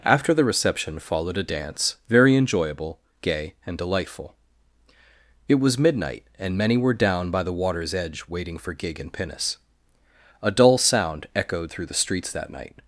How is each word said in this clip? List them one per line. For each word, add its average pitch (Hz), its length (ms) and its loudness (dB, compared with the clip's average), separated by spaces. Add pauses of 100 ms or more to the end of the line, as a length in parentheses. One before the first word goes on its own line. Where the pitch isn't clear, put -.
After 139 300 4
the 156 100 4
reception 95 540 0
followed 85 400 -4
a 98 60 -2
dance, - 520 -4 (140)
very 127 260 8
enjoyable, 80 640 0 (240)
gay, 78 320 -4 (140)
and 82 100 -8
delightful. 90 560 -4 (1120)
It 143 80 6
was 131 220 2
midnight, 113 460 0 (160)
and 92 180 -4
many 110 180 2
were 123 200 2
down 92 340 2
by 90 140 0
the 90 100 -4
water's 87 400 -2
edge 85 340 -6
waiting 85 300 -8
for 87 160 -10
gig 80 260 -8
and - 140 -12
pinnace. - 440 -6 (840)
A 107 80 0
dull 123 300 6
sound 82 560 0
echoed 85 360 -4
through 82 180 -8
the - 60 -12
streets - 380 -2
that - 180 -8
night. - 260 -14 (140)